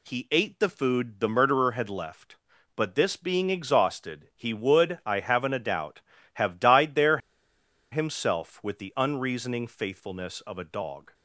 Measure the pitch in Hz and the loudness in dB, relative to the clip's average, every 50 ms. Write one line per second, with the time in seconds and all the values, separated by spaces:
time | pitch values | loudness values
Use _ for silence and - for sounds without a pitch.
0 | _ - 127 123 120 _ 151 160 208 208 - _ 208 185 - - 139 127 127 123 | _ -10 -10 -10 -4 _ 0 0 0 0 -2 _ -2 -2 0 -2 0 0 2 0
1 | 123 120 107 98 117 107 110 120 131 135 139 131 127 127 117 127 117 101 101 92 | -2 -4 -4 -4 -2 0 4 4 4 4 4 2 2 0 0 -2 -6 -6 -6 -8
2 | 82 78 - - - _ - _ _ _ _ _ _ _ _ - 110 98 95 139 | -8 -10 -12 -18 -20 _ -20 _ _ _ _ _ _ _ _ -4 -4 -2 2 0
3 | 165 196 - - - 185 180 180 185 185 190 180 151 123 143 120 98 85 - - | 0 0 0 -8 -4 -2 -2 0 0 -2 -4 -4 -2 2 4 4 4 4 0 -6
4 | - - 78 76 76 _ _ _ - 117 113 104 113 131 147 160 170 165 180 - | -12 -14 -14 -14 -18 _ _ _ -6 -6 -6 -2 2 4 6 6 4 2 -2 -10
5 | _ 110 101 98 92 - 123 123 127 135 135 127 107 110 95 82 78 76 - - | _ -4 -4 -2 0 0 0 0 0 -2 -4 -4 -2 -2 -4 -4 -4 -8 -14 -20
6 | _ _ _ _ _ _ _ - 107 98 87 90 - 120 127 139 156 156 139 147 | _ _ _ _ _ _ _ -2 -2 -2 -2 4 6 8 8 8 6 4 0 2
7 | 147 151 156 139 _ _ _ _ _ _ _ _ _ _ _ _ _ _ 120 151 | 2 2 2 0 _ _ _ _ _ _ _ _ _ _ _ _ _ _ -4 -4
8 | 156 156 - - - 117 92 82 82 - - - - 104 98 _ 98 95 - 135 | -4 -4 -6 -2 -2 -2 -2 -2 -4 -10 -18 -8 -8 -8 -8 _ -12 -8 -2 -2
9 | 131 139 147 131 131 127 123 123 113 123 123 120 120 113 - - 113 98 92 - | -2 -2 -2 -4 -4 -4 -4 -6 -6 -6 -6 -6 -6 -8 -8 -6 -6 -6 -6 -10
10 | _ 104 92 92 92 90 - - - 104 98 87 90 80 - 104 90 76 69 71 | _ -10 -8 -8 -8 -10 -10 -12 -14 -12 -12 -12 -12 -10 -8 -8 -8 -8 -12 -14
11 | 73 - _ _ | _ -20 _ _